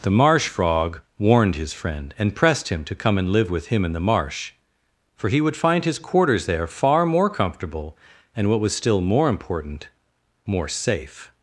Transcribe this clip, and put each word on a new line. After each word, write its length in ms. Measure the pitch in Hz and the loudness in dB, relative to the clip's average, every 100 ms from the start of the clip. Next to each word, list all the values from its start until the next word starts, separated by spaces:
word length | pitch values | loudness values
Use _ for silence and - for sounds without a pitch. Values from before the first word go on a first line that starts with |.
The 60 | 101 | 2
Marsh 380 | 104 147 160 | 4 6 4
Frog 560 | - - 87 82 82 82 _ - | 0 0 2 2 0 -6 _ -2
warned 380 | 104 120 104 80 | 4 6 4 0
his 160 | 78 | -6
friend 420 | - 87 76 71 - | -6 -8 -6 -10 -2
and 180 | 104 | -2
pressed 340 | - 165 143 - | 2 2 2 -2
him 160 | 85 | -6
to 100 | 73 | -4
come 240 | 101 113 101 | -2 0 0
and 140 | 92 | 2
live 180 | 107 92 | 2 2
with 160 | 85 - | -2 -2
him 180 | 113 | -2
in 60 | 87 | 0
the 100 | 82 | -2
marsh, 520 | 95 110 71 - - _ _ _ _ _ _ _ | 0 0 -2 -10 -12 _ _ _ _ _ _ _
for 120 | 104 | -2
he 120 | 139 | 0
would 160 | 151 147 | 0 0
find 280 | 165 175 | 0 2
his 140 | 165 151 | 0 -6
quarters 480 | - 185 170 104 87 | 0 2 4 2 0
there 220 | 82 85 | -2 -4
far 360 | - 139 156 | -2 2 2
more 240 | 170 165 196 | 2 0 0
comfortable 680 | - 95 - 85 78 76 - - - _ - | 0 -2 -2 -8 -8 -10 -14 -20 -20 _ -2
and 120 | 104 | 0
what 120 | 110 | 0
was 120 | 107 | 0
still 280 | - 120 101 | -2 0 0
more 280 | 90 117 156 | 2 2 2
important 600 | 92 - 85 73 71 - _ _ _ _ _ - | -2 -4 -8 -8 -12 -16 _ _ _ _ _ -4
more 220 | 92 73 | -4 -2
safe. 640 | - - 92 71 - - _ | -4 -2 -4 -6 -18 -20 _